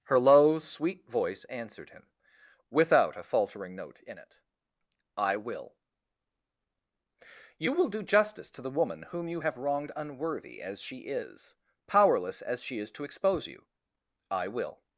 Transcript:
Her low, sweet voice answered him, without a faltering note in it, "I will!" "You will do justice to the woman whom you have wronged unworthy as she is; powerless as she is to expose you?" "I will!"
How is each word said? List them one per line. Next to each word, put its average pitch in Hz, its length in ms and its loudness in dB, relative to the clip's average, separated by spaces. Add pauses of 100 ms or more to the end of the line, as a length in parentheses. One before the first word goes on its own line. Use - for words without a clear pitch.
Her 131 160 4
low, 147 400 8
sweet 160 500 -4
voice 98 360 -2
answered 117 460 -12
him, - 160 -20 (640)
without 131 460 4
a 87 80 -14
faltering 98 520 -2
note 85 260 -14
in 107 160 -14
it, - 240 -20 (760)
"I 101 220 2
will!" 104 400 -8 (1800)
"You 214 140 0
will 339 160 0
do 110 120 -6
justice - 500 0
to 131 120 -14
the 131 100 -6
woman 104 300 -2
whom 170 240 -8
you 165 140 -6
have 151 180 -4
wronged 143 400 -4
unworthy 143 640 -8
as 98 200 -6
she - 280 -8
is; 85 460 -8 (320)
powerless 131 540 4
as 120 220 -6
she 120 160 -6
is 104 140 -6
to 147 120 -8
expose 180 420 0
you?" - 200 -16 (640)
"I 92 160 -2
will!" 98 380 -6 (120)